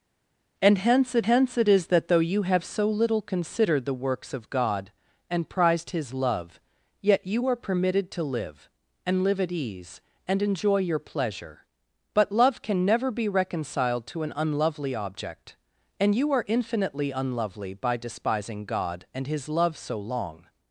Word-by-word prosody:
And 200 0 +7
hence 245 +4 +3
it 235 - +3
hence 245 +2 +3
it 230 -3 +4
is 195 -4 +6
that 170 -2 +3
though 170 -2 +6
you 185 +5 +1
have 180 -2 +2
so 210 0 -1
little 220 0 +2
considered 175 - 0
the 140 - -1
Works 130 0 -4
of 120 -5 -7
God, 105 -6 -1 0.4
and 170 -2 -1
prized 170 -2 +2
His 155 -9 -4
Love, 115 -11 -2 0.4
yet 200 -1 +4
you 230 +7 -1
are 255 - +3
permitted 185 -3 0
to 170 - -3
live: 120 - -6 0.4
and 185 0 +1
live 195 0 +2
at 180 -2 -1
ease, 95 - -7 0.3
and 195 +2 +1
enjoy 200 0 +2
your 170 -5 0
pleasure. 130 -8 -6 0.5
But 210 -1 +3
Love 240 +4 +4
can 195 -4 0
never 235 +7 +3
be 225 -2 -1
reconciled 140 - -1
to 165 - -5
an 155 - -5
unlovely 150 -2 -1
object, 100 -3 -8 0.4
and 205 +1 +4
you 285 +5 +1
are 255 -5 +2
infinitely 205 - -1
unlovely 115 -7 -4
by 120 +5 -1
despising 110 -2 -4
God 85 -2 -4
and 130 0 -5
His 150 -2 -4
Love 165 0 +1
so - - -6
long. 95 -7 -6
170 Hz, 170 wpm, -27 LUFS, 130-205 Hz, 0.5 s, And